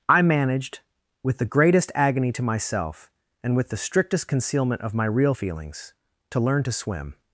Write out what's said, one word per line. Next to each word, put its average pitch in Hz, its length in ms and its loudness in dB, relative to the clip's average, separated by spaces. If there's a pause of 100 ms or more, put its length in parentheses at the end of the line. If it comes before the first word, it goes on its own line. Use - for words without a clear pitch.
I 170 120 6
managed, 135 580 2 (440)
with 127 140 0
the 127 80 -2
greatest 165 500 4
agony 131 380 2
to 123 100 -6
myself 107 680 -4 (320)
and 123 140 0
with 127 120 0
the 110 80 -6
strictest - 520 -2
concealment 131 540 -2
of 104 120 -6
my 110 120 0
real 131 280 2
feelings, 80 640 -8 (360)
to 131 100 -2
learn 135 240 0
to 127 80 -2
swim. 73 440 -8 (200)